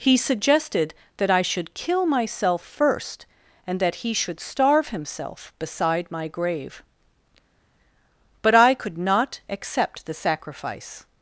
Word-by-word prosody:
He 260 -1 +6
suggested 245 - +2 0.2
that 195 -1 0
I 185 -1 +5
should 175 -2 -3
kill 360 +1 0
myself 220 - 0
first 295 -1 -1 0.4
and 180 0 -3
that 180 -3 0
he 230 -2 -2
should 175 -6 -1
starve 290 +3 +3
himself 155 - -9
beside 165 +1 -2
my 160 -1 -6
grave. 170 -2 -5 1.6
But 220 0 +5
I 235 +3 +9
could 170 -10 -8
not 195 +9 +1
accept 200 -4 -4
the 160 - -6
sacrifice. 155 -4 -5
195 Hz, 130 wpm, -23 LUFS, 165-255 Hz, 1.6 s, I